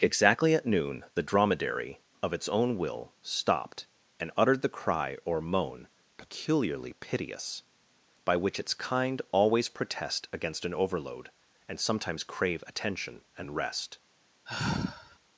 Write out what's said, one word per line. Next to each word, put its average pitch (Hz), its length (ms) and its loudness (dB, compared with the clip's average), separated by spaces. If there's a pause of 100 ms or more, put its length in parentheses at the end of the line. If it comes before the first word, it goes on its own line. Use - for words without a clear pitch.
Exactly 117 520 6
at 151 100 -2
noon 73 380 2 (100)
the 87 80 0
dromedary, 73 760 2 (240)
of 87 100 -2
its 80 160 -4
own 117 260 2
will, 65 360 -4 (100)
stopped, - 640 -2 (340)
and 82 160 -6
uttered 131 280 4
the - 120 -2
cry 73 400 -2 (100)
or 82 160 0
moan, 80 460 -2 (300)
peculiarly 73 840 -2
piteous, - 640 -6 (640)
by 87 100 4
which 92 240 0
its - 140 -4
kind 127 480 -2 (100)
always 110 380 4
protest - 640 -6
against - 320 -6
an 87 80 -2
overload, 78 560 -2 (400)
and 95 100 -8
sometimes 98 440 -2
crave 87 420 -2
attention - 560 -6 (160)
and 76 200 -8
rest. - 400 -6 (1400)